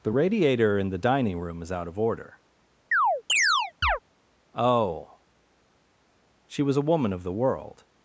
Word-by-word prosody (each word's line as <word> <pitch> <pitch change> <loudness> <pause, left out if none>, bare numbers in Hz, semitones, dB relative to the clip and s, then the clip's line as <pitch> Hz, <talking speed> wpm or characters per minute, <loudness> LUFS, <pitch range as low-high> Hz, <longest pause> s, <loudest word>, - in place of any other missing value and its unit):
"The 110 - -2
radiator 130 - +2
in 95 -1 -2
the 95 0 -5
dining 120 -3 0
room 85 -1 -9
is 85 - -13
out 90 -2 -6
of 85 +4 -13
order." 115 +1 -4 2.1
"Oh!" 120 0 -1 1.2
She 145 - -4
was 140 -1 0
a 145 0 +1
woman 160 -11 +1
of 90 -1 -8
the 90 - -6
world. 125 +7 -3
110 Hz, 135 wpm, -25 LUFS, 95-135 Hz, 2.1 s, radiator